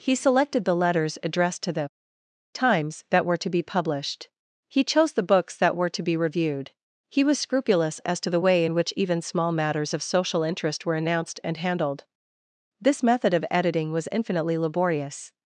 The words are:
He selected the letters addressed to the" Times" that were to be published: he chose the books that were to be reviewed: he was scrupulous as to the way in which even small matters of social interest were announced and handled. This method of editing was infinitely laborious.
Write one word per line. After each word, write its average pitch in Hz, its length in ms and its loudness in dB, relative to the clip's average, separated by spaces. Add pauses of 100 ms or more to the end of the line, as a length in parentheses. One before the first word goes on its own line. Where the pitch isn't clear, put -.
He 262 140 2
selected 254 500 2
the 180 100 2
letters 170 460 0
addressed 175 400 -2
to 180 100 -4
the" 151 160 -4 (680)
Times" 170 560 0
that 180 140 4
were 170 140 0
to 190 100 -6
be 175 140 -2
published: 156 680 -4 (400)
he 269 160 2
chose 311 280 2
the 214 100 0
books 180 340 2
that 175 180 2
were 175 140 0
to - 140 -6
be 165 160 0
reviewed: 156 520 -2 (360)
he 277 160 2
was 277 160 2
scrupulous 180 600 0
as - 200 -4
to - 100 -4
the 170 120 2
way 180 260 4
in 165 100 0
which 170 220 0
even 180 240 0
small 170 320 -2
matters 156 400 -2
of 160 100 -4
social 185 400 -2
interest 160 440 -4
were 165 100 0
announced 165 480 -4
and 165 140 -4
handled. 165 480 -4 (720)
This 269 240 2
method 233 300 2
of 165 160 2
editing 165 420 0
was 160 220 -4
infinitely 170 440 0
laborious. 160 760 -2 (180)